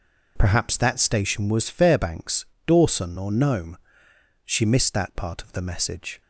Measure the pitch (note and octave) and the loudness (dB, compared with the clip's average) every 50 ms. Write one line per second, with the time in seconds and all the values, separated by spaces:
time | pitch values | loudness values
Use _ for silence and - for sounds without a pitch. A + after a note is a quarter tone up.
0 | _ _ _ _ _ _ _ - - G2 F#2+ A#2+ - - - - A#2+ B2 B2 - | _ _ _ _ _ _ _ 4 4 6 6 2 2 0 -2 0 0 0 2 0
1 | - - - G#2+ G2 - - G#2+ G2+ G#2 A2 A2+ - - - - F3 F3 D3+ A2+ | -2 0 0 -2 0 -2 -4 -4 -2 0 0 0 -2 -4 0 4 4 4 4 4
2 | - E2+ E2 E2+ - - - - - _ _ _ _ - E3 E3+ D#3+ D3 - - | 0 -4 -6 -10 -8 -8 -8 -8 -8 _ _ _ _ 4 4 4 4 4 2 -4
3 | F#2+ F2 F2 F#2 F#2+ G2+ G#2 A2+ C#3+ D3 B2+ G2 E2 E2 F2+ - _ _ _ _ | -6 -6 -6 -6 -6 -4 0 0 0 0 0 -2 -4 -10 -14 -16 _ _ _ _
4 | _ _ _ _ _ _ _ _ _ - - - A2+ G#2 A#2+ C3 - - - G#2+ | _ _ _ _ _ _ _ _ _ -6 -2 -2 2 2 2 2 0 0 -2 -4
5 | F#2 - _ - - E2+ E2+ - - - - F#2 F2+ F2+ E2+ - - - E2+ F2 | -4 -4 _ -8 -8 -8 -10 -12 -14 -10 -10 -8 -8 -8 -6 -6 -6 -6 -8 -10
6 | - - - - _ | -12 -14 -14 -14 _